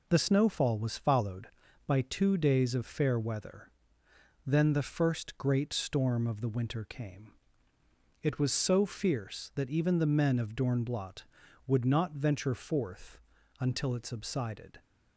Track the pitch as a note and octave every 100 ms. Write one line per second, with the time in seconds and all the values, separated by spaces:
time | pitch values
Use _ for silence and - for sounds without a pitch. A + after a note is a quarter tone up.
0 | _ E3+ - G3+ A3 - B2+ G#2+ A2 -
1 | - C3+ G2+ F#2 G#2+ _ _ _ - C#3
2 | B2+ - G3 F#3+ D3+ C3 B2+ B2 - -
3 | C#3 A#2+ A2 A2 - - - _ _ _
4 | _ _ _ _ - D3 D3+ C#3+ - -
5 | E3 D#3+ - - C3+ C3+ D3 - - C#3+
6 | C3 A#2 A#2 G#2+ A#2 A2 A#2 A2+ G#2 -
7 | G#2 F#2 G#2+ _ _ _ _ _ _ _
8 | _ _ D#3 - C#3+ - - F#3 G3+ -
9 | G3 B2+ F#2+ - - - C3 D#3 E3 F3
10 | D#3 D3 C#3+ B2 A2 A2+ B2+ B2 A#2 A#2
11 | F#2 - - _ - - - C3 B2 D3
12 | F3 D3 D3 C#3+ C#3 A#2+ - D#3 G2+ -
13 | - - _ _ _ _ B2 B2+ C3+ A#2+
14 | - A#2 - C#3 A#2 G#2+ - - _ _
15 | _